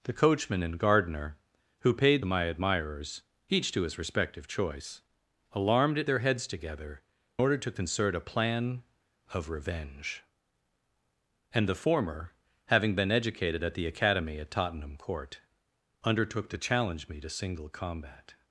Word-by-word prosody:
The 125 - -4
coachman 145 - +4
and 85 0 -4
gardener, 85 -8 +3 0.4
who 125 - +5
paid 140 +1 +6
my 90 -2 +1
admirers, 80 -4 -2 0.3
each - - +2
to - - +1
his - - -5
respective - - -2
choice, - - -5 0.5
alarmed 125 +10 +4
at 155 -1 -1
their 135 -3 +3
heads 130 0 +1
together, 75 - -9 0.4
order 135 +3 +4
to 125 - -4
concert 100 +1 0
a 85 - -2
plan 120 +2 -1 0.5
of 85 -3 -4
revenge; 75 -3 -6 1.3
and 110 -4 +3
the 95 - +2
former, 90 - 0 0.3
having 105 -2 +5
been 100 0 +2
educated 105 -8 +1
at 85 - -2
the 85 -3 -3
academy 85 -5 +2
at 75 - -11
Tottenham 80 -6 -3
Court, - - -8 0.6
undertook 115 -1 +1
to - - -7
challenge 105 - 0
me 75 -2 -11
to 80 - -10
single 80 -2 -6
combat. 80 -3 -10
95 Hz, 145 wpm, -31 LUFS, 80-115 Hz, 1.3 s, paid